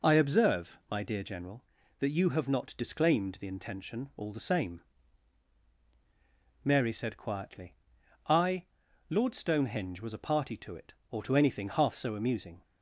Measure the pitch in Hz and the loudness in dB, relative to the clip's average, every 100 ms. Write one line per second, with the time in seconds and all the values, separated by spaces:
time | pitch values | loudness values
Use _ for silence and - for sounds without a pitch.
0 | 160 156 143 175 220 92 85 - _ 104 | 6 6 6 4 4 2 -4 -18 _ -6
1 | 101 104 92 92 90 110 _ _ _ _ | -2 -4 -4 -8 -8 -12 _ _ _ _
2 | 143 151 180 143 135 135 - - 117 - | 0 2 2 2 0 -2 -2 -6 -6 2
3 | 165 131 98 92 98 95 - 95 - 117 | 4 4 0 -6 -8 -6 -8 -10 -8 -10
4 | 139 - 104 107 - 180 98 85 _ _ | -10 -8 -8 -6 0 0 0 -6 _ _
5 | _ _ _ _ _ _ _ _ _ _ | _ _ _ _ _ _ _ _ _ _
6 | _ _ _ _ _ _ 139 143 117 110 | _ _ _ _ _ _ 2 2 2 -2
7 | 113 - - 98 101 - 90 _ _ _ | -8 -8 -6 -6 -6 -12 -16 _ _ _
8 | _ _ - 160 180 185 _ _ _ _ | _ _ 2 4 4 -2 _ _ _ _
9 | _ 165 247 - - 156 131 110 92 90 | _ 0 0 -2 0 2 2 -2 -4 -6
10 | 110 107 - 151 139 110 - 85 - _ | -8 -8 0 0 0 -8 -8 -12 -14 _
11 | _ 110 104 139 147 - 98 - 135 - | _ -8 2 4 4 2 -4 2 2 2
12 | 127 107 117 117 92 82 _ _ | -4 -2 0 -2 -4 -18 _ _